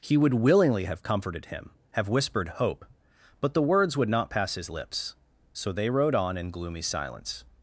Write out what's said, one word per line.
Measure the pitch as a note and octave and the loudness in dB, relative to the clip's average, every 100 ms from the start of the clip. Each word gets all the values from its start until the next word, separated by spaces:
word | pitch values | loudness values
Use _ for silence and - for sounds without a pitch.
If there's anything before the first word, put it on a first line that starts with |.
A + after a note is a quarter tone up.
He | - D3 | 2 4
would | D3 | 4
willingly | B2 B2 G3 E3 G#2+ | 4 6 6 6 2
have | F2+ F2 | -2 -4
comforted | - G#2 F#2+ D#2+ | -2 -2 -2 -8
him, | - D#2 - - _ | -10 -12 -12 -20 _
have | - G2+ | -4 0
whispered | B2 C#3 G#2+ E2 | 0 0 -2 -4
hope; | - A#2 C#2 - - _ _ - _ | -2 -2 -2 -14 -20 _ _ -20 _
but | C#3+ | -2
the | D#3+ | 0
words | D3 F#3+ F#3+ C3+ | 2 2 2 0
would | A2 | 0
not | A2+ G#2+ | 0 0
pass | - F#2+ | -2 -2
his | - E2+ | -6 -8
lips, | E2 - - - - _ _ _ | -8 -8 -10 -10 -14 _ _ _
so | - G#2 | -8 -4
they | F#2 A2 | -2 0
rode | C3 D3+ | 2 2
on | A#2+ F#2 F#2 | 2 0 -2
in | F2+ | -6
gloomy | F2 E2+ E2 | -6 -8 -6
silence. | - D#2+ C#2 A1+ - - - - | -6 -4 -6 -8 -12 -14 -16 -20